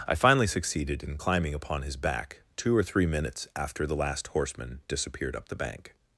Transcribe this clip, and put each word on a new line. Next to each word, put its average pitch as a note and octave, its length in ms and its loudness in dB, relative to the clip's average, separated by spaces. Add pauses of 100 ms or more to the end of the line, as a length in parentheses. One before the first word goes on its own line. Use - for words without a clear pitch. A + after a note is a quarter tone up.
I D#2+ 80 2
finally B2 320 6
succeeded D2 560 -2
in D2 140 -6
climbing E2 400 0
upon C#2+ 280 -4
his C#2 140 -8
back C#2 440 -4 (140)
two A#2 200 2
or G#2+ 80 6
three F#2+ 240 4
minutes D2+ 400 -2 (100)
after D2 280 -4
the D2 120 -2
last C#2+ 320 -2
horseman C2 580 -4
disappeared C2+ 480 -4
up - 140 -10
the - 60 -6
bank. B1 400 -10 (240)